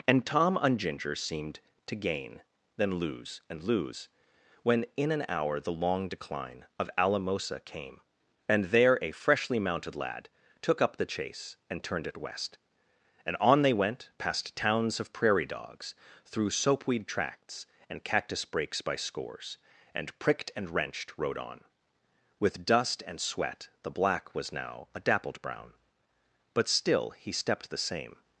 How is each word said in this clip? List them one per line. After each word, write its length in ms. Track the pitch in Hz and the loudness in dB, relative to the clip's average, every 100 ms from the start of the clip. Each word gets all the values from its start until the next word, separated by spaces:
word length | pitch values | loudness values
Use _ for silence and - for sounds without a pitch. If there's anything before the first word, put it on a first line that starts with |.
| - | 6
And 180 | 131 | 4
Tom 320 | - 151 170 190 | 6 4 4 4
on 200 | 139 117 | 2 2
Ginger 380 | 92 71 76 | 0 -2 -4
seemed 440 | 71 - 78 76 - _ _ - | -4 -4 -4 -6 -10 _ _ -10
to 80 | |
gain, 460 | 107 98 76 64 58 _ _ _ - | -4 -2 -2 -6 -16 _ _ _ -2
then 180 | 101 | 0
lose 460 | 90 82 62 60 - _ | 2 -2 -4 -12 -14 _
and 140 | 80 | -8
lose, 460 | 90 113 67 60 - _ _ _ _ _ | 0 0 0 -8 -16 _ _ _ _ _
when 220 | 120 117 117 - | 2 2 0 -2
in 140 | 147 | 0
an 140 | 151 - | 0 -2
hour 300 | 85 76 73 | -2 -2 -2
the 120 | 80 | -4
long 360 | 82 87 92 95 | 0 0 0 -2
decline 580 | - - 73 64 62 - - | -8 -8 -8 -8 -12 -20 -8
of 100 | 90 - | -4 2
Alamosa 640 | 95 101 92 98 - 69 | 2 2 0 -2 -4 -8
came. 400 | - - 67 65 _ _ _ _ - | -10 -12 -12 -16 _ _ _ _ 0
And 180 | 107 | 2
there 320 | 90 117 123 127 | 6 6 8 6
a 100 | 82 | 0
freshly 480 | - - 143 - 120 | -2 2 2 2 0
mounted 360 | 95 85 82 | 0 -2 -4
lad 340 | 76 64 58 - _ _ _ | -6 -6 -8 -14 _ _ _
took 200 | - 160 | 0 2
up 160 | 123 - | 2 2
the 80 | |
chase 500 | 95 - 67 - - - _ | -4 -2 -6 -10 -16 -18 _
and 120 | 85 | -8
turned 260 | - 87 76 | -4 -4 -4
it 100 | 80 | -8
west, 400 | 69 - - - _ _ _ _ _ _ | -10 -8 -10 -10 _ _ _ _ _ _
and 120 | - 87 | -6 4
on 220 | 117 143 | 8 8
they 120 | 143 | 8
went 360 | 110 98 120 - _ | 4 2 0 -14 _
past 380 | 87 - - | -4 -4 -6
towns 440 | - 107 110 113 - | -2 0 2 0 -2
of 140 | 107 | -8
prairie 320 | - 113 98 | 2 4 4
dogs, 500 | 69 57 57 - - - - - | 0 -8 -10 -14 -16 -16 -20 -20
through 240 | _ 110 101 | _ -2 0
soapweed 580 | - 143 139 - 120 98 | 2 2 2 2 -2 -2
tracts 580 | - 71 - - - - _ _ | -4 -4 -6 -16 -16 -16 _ _
and 140 | 80 | -12
cactus 420 | - 107 - 92 | -2 -2 0 -6
brakes 360 | - 85 73 - | -2 -2 -2 -4
by 140 | - | -4
scores, 640 | 69 - - 60 - - - _ - _ | -4 -6 -6 -8 -10 -14 -14 _ -20 _
and 240 | - 76 - | -8 -8 0
pricked 320 | - 147 - | 2 2 -2
and 160 | - 90 | -8 -4
wrenched 420 | 85 69 - - - | -2 -2 -8 -12 -4
rode 200 | 73 64 | -4 -4
on. 240 | 60 60 _ _ _ _ _ _ _ _ | -8 -14 _ _ _ _ _ _ _ _
With 260 | 101 - | 0 0
dust 380 | 87 117 127 - 87 | 2 2 2 -6 -8
and 140 | 80 | -8
sweat 480 | - - 73 - - _ | -6 -2 -4 -4 -18 _
the 80 | 85 | -8
Black 420 | 73 95 87 - | 2 2 2 -4
was 160 | 78 71 | -8 -6
now 360 | 71 62 60 - | -6 -8 -12 -12
a 60 | 92 | -4
dappled 420 | 110 104 - - | 2 2 0 -8
brown, 320 | 67 55 58 _ _ _ _ _ _ _ _ | -8 -10 -14 _ _ _ _ _ _ _ _
but 140 | - 110 | 0 2
still 440 | - - 107 57 | 2 2 2 0
he 200 | - - | -8 -8
stepped 380 | - - - - | -4 -2 -2 -2
the 80 | - | -6
same. 400 | - 85 60 - _ _ | -4 -6 -8 -16 _ _